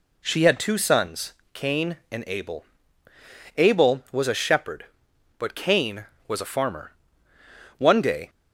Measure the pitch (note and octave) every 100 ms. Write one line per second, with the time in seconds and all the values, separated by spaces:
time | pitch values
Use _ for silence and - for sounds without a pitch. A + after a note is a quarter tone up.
0 | _ _ - E3 D#3+ C3 - G#3+ - C3+
1 | F2 D#2+ - _ _ - C#3 D3 E3+ E3
2 | _ A2+ - G2 F2+ D#2 _ _ _ _
3 | _ _ - - - - F3+ G3 C3+ C3+
4 | _ B2+ C3 A2 - D#3 - D#2 - _
5 | _ _ _ _ A2+ - - G3+ A#2+ G2+
6 | G#2+ _ - G#2+ F#2+ C3+ C3+ E2 - _
7 | _ _ _ _ - - - _ C#3 A3
8 | C3+ D2+ E2+ _ _